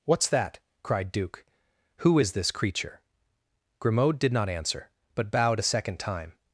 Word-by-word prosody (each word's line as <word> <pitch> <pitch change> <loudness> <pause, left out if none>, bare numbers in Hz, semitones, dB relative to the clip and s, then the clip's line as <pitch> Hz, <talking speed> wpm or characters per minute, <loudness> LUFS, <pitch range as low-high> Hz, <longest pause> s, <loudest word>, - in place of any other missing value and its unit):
what's - - +5
that?" - - 0 0.2
cried 95 -1 -2
duke. 95 -2 -5 0.5
"Who 170 -2 +6
is 110 -10 +4
this 95 -3 +1
creature?" 100 -7 -3 0.8
Grimaud 135 +6 +3
did 135 -3 +2
not 105 -5 +1
answer, 80 -3 -3 0.3
but 115 -3 -3
bowed 115 -1 +3
a - - -2
second 105 -6 0
time. 85 -6 -6
105 Hz, 155 wpm, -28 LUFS, 95-120 Hz, 0.8 s, Who